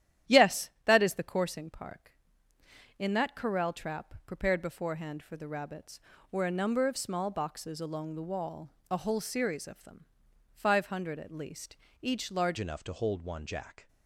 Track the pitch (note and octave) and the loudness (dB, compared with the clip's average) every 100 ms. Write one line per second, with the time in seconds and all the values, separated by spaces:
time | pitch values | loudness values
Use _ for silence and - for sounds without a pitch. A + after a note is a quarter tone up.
0 | _ _ - C4 G3 - - _ - A3 | _ _ 8 10 10 6 -8 _ 6 6
1 | G3+ - - F#3 F3 - D#3+ - - - | 6 0 -4 -2 -2 -4 -12 -12 -14 -14
2 | - _ _ _ _ _ - - - - | -20 _ _ _ _ _ -20 -20 -20 -6
3 | G3 G#3 C#4 - A#3+ F#3+ E3+ E3+ D#3+ D#3 | 0 0 0 -2 -2 0 0 -2 -8 -8
4 | - - - F3+ G3 F3+ E3+ - E3+ D#3+ | -10 -18 -12 -2 2 2 0 -4 -4 -4
5 | D#3+ D3+ - D#3 D3+ D3+ C#3+ D3+ - - | -6 -8 -10 -12 -6 -6 -6 -10 -14 -20
6 | - - - F#3+ F3+ F3+ G3+ A#3 C4 C4 | -20 -20 -6 -2 0 2 2 2 0 -2
7 | - F3+ G3 F#3 D3+ - D#3+ D#3 D#3+ D#3 | -4 -2 -2 -2 -6 -6 -10 -8 -6 -6
8 | D#3 D#3 E3 F#3+ D#3+ D#3+ D#3+ _ _ F#3 | -6 -8 -6 -4 -4 -8 -14 _ _ -4
9 | G#3+ A3 - B3 A#3+ D3 - - - - | 0 -2 -2 0 0 -2 -8 -16 -20 -20
10 | - _ _ _ _ - G#3 G3+ F#3+ F#3 | -20 _ _ _ _ -2 4 4 2 -6
11 | E3+ D3+ - D#3 D3 - - - - _ | -4 -6 -8 -10 -10 -10 -16 -18 -20 _
12 | B3 B3+ - F#3 F3 E3 F#2 D2+ - F2 | -4 -2 -2 2 2 2 -4 -4 -8 0
13 | A2 F#2+ E2+ E2 D2+ D#2 - - - _ | 0 0 -4 -6 -6 -8 -8 -20 -20 _